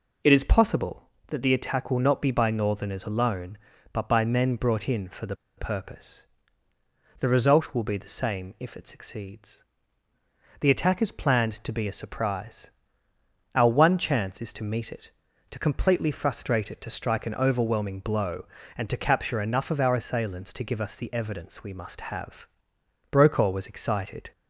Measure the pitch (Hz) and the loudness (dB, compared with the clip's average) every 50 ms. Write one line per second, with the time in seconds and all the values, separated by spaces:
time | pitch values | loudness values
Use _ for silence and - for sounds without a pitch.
0 | _ _ _ _ _ 147 139 135 - - - - 226 - - 127 117 90 - - | _ _ _ _ _ 6 6 6 8 6 6 6 6 4 2 -2 -2 -4 -6 -12
1 | _ _ _ _ _ - 151 131 131 131 131 123 - - - 127 - - 131 123 | _ _ _ _ _ -8 -6 -2 2 2 2 2 0 -2 -2 -4 0 0 0 2
2 | 127 139 139 - - 135 120 123 117 110 110 110 107 104 104 - 107 101 98 95 | 4 2 2 2 0 0 2 2 2 2 2 2 2 2 0 0 -4 -6 -6 -6
3 | - 107 107 113 120 120 101 92 90 90 104 - _ _ _ _ _ - - 117 | -6 -4 0 0 0 0 0 -2 -6 -10 -12 -16 _ _ _ _ _ -6 -6 -6
4 | 104 - 117 113 110 113 120 123 127 131 123 110 - 120 113 107 - - 127 107 | 0 2 2 2 4 2 2 2 2 0 0 0 0 0 0 0 0 -2 -2 -2
5 | 95 92 - - - 98 98 _ _ _ _ _ - - 110 98 90 - - - | -4 -8 -10 -10 -8 -8 -8 _ _ _ _ _ -4 -4 -4 -6 -6 -10 -16 -16
6 | - - - - _ _ _ _ _ _ _ _ _ _ _ _ _ _ _ _ | -16 -18 -18 -18 _ _ _ _ _ _ _ _ _ _ _ _ _ _ _ _
7 | _ _ _ - - 123 123 127 117 139 143 160 - - - 123 107 107 104 95 | _ _ _ -4 0 2 2 4 6 6 6 6 4 2 -4 -2 -2 -2 -4 -4
8 | - - - - - 117 101 95 92 92 - _ - - - 92 - - - - | -4 -4 -4 -2 -2 -2 -4 -4 -8 -10 -12 _ -14 -12 -12 -12 -12 -12 -12 -10
9 | - - - 110 101 95 101 - - - - - _ _ _ _ _ _ _ _ | -12 -12 -10 -10 -10 -10 -14 -16 -18 -18 -18 -18 _ _ _ _ _ _ _ _
10 | _ _ _ _ _ _ _ _ _ _ - - - 143 135 - - 185 185 - | _ _ _ _ _ _ _ _ _ _ -10 0 2 2 2 4 2 0 2 2
11 | 226 - - - - 151 131 120 117 110 107 - _ - 110 113 107 101 - - | -2 -4 -4 -2 0 2 2 2 2 0 -4 -6 _ -6 -4 -4 -4 -4 -6 -6
12 | - 104 - - 113 104 98 95 101 113 - - - - _ _ _ _ _ _ | -8 -10 -6 -4 -2 -2 -2 -4 -8 -10 -12 -14 -14 -14 _ _ _ _ _ _
13 | _ _ _ _ _ _ _ _ _ _ _ 131 120 120 117 135 156 170 185 175 | _ _ _ _ _ _ _ _ _ _ _ 2 2 4 6 6 6 6 6 2
14 | - - 151 117 98 92 - - 117 - - - 110 104 110 117 113 - - - | 0 0 0 0 0 -4 -6 -6 -8 -8 -6 -6 -6 -4 -4 -4 -6 -6 -12 -14
15 | - - _ _ _ _ _ _ _ _ - - - 156 135 - - 190 185 - | -16 -20 _ _ _ _ _ _ _ _ -12 -2 -2 0 0 4 4 4 4 4
16 | - 156 143 - - 143 - - - - 123 110 101 - 113 _ - 117 - - | 2 -2 -4 0 -2 -2 -2 -2 -2 0 0 0 0 -4 -10 _ -6 -4 -4 -2
17 | - 123 113 110 - 113 107 - 131 135 127 123 117 110 117 107 104 98 95 98 | 0 0 -2 0 -2 -6 -2 0 2 2 2 2 2 2 0 0 0 -4 -6 -6
18 | - 110 107 107 101 90 87 90 - _ - - - - - - 117 107 - - | -4 -2 0 0 0 -2 -4 -6 -10 _ -18 -20 -20 -16 -8 -8 -4 -4 -4 -4
19 | - - 143 - - - 123 110 104 107 117 131 - - 165 139 135 127 123 120 | 2 0 2 2 0 -4 -4 -2 -2 0 -2 -2 -2 -2 -2 0 2 2 2 0
20 | - - - 117 113 101 90 90 95 - - - 117 - 120 104 - - - - | -2 -2 -2 -2 -2 -2 -6 -8 -10 -10 -8 -10 -6 -6 -4 -4 -4 -6 -6 -10
21 | 123 - - 117 110 107 101 90 85 - - - - 104 95 92 87 - - - | -10 -6 -4 -6 -4 -4 -6 -8 -10 -12 -14 -12 -10 -10 -10 -10 -10 -10 -10 -10
22 | - - 104 92 87 - - - - _ _ _ _ _ _ _ _ _ _ _ | -8 -8 -8 -8 -8 -10 -16 -20 -20 _ _ _ _ _ _ _ _ _ _ _
23 | _ _ - 139 143 151 - - 110 98 95 98 - - - - - - 107 101 | _ _ 6 6 6 8 6 4 2 2 2 -2 -6 -6 -8 -6 -2 -2 0 -2
24 | 92 - - - - - _ _ _ | -2 -6 -12 -14 -14 -14 _ _ _